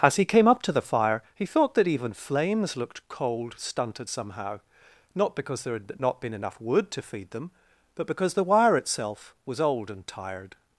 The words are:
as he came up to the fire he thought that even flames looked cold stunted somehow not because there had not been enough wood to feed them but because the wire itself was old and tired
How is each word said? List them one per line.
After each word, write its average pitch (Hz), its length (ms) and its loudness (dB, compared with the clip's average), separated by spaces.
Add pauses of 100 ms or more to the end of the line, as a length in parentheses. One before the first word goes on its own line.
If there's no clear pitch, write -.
as 143 140 6
he 196 100 4
came 220 220 6
up 247 160 6
to - 80 -2
the 135 100 2
fire 110 420 2 (120)
he - 100 -4
thought 294 300 2
that 202 120 4
even 123 260 -2
flames 175 640 -2
looked - 320 -8
cold 117 480 -4
stunted 117 520 -6
somehow 104 520 -8 (560)
not 196 200 0
because 139 280 -6
there 123 120 -4
had 104 240 -10
not 127 220 0
been 117 120 -6
enough 98 280 -6
wood 151 300 0
to 135 100 -8
feed 101 300 -12
them 139 200 -10 (440)
but 165 120 -6
because 175 260 -2
the 196 100 2
wire 208 340 6
itself - 560 -4 (120)
was 131 160 -6
old 127 280 0
and 95 180 -12
tired 95 500 -10 (220)